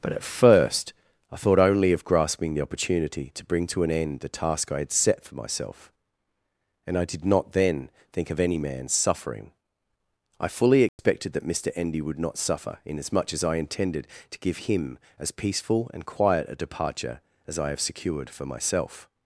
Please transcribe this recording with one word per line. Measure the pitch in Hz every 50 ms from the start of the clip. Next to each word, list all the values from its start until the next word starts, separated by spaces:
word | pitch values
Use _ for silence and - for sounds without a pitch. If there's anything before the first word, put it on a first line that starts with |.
But | - - -
at | - -
first, | - - - 127 120 107 90 65 - - - - - _ _ _ _ _ _ _ _
I | -
thought | - - 107 95 92
only | 92 98 101 101 95 92 85
of | 78 -
grasping | - 90 82 80 80 - - 85 80 76
the | 73
opportunity | 71 - - - - - 90 85 80 73 - - 67 65 _
to | - -
bring | - 87 85 87
to | 85 - 95 85
an | 80
end | 80 80 80 76 71 65
the | - 71
task | - - 85 80 80 78 - -
I | 73 71
had | 73 -
set | - - - 110 - - -
for | - -
myself; | 65 55 53 - - - 50 - - - _ _ _ _ _ _ _ _ _ _ _ _ _ _ _ _ _ _ _ _
and | 85 90
I | 90 87
did | 87 - 78 80
not | 98 101 92 - - -
then | 95 95 92 80 69 65 - _ _ _ _
think | - 92 80 -
of | 80 76
any | 90 87 87
man's | 80 73 71 67 64 64 - -
suffering. | - - 98 87 - - 71 57 52 50 - _ _ _ _ _ _ _ _ _ _ _ _ _ _ _ _ _ _
I | -
fully | 101 - - 120 123 135 135
expected | 120 101 _ - _ 107 - - - - -
that | - -
Mister | 78 85 - - - -
Endy | 85 85 85 78 78
would | 73 76 73 71
not | 85 82 - -
suffer, | - - 82 73 - - - - _
inasmuch | - 76 73 78 - - 95 - -
as | 82 73 87
I | 82 80
intended | 82 78 - - - 98 92 80 73 65 _ - - - _
to | - -
give | - 92 85 - - -
him | 107 90 76 65 62 _ _ _ _ -
as | 73 -
peaceful | - - - 101 95 - - - 113 113 117 - -
and | - -
quiet | - - - 104 101 90 80 71 -
a | 62
departure | - 85 - - - 80 71 69 - - 60 62 - _ _ _ _ _
as | - 78 82
I | 76 73
have | 71 -
secured | - - - - - 92 78 71 65 -
for | - - 69
myself. | 67 64 58 - - 98 87 73 - - - - _ _ _ _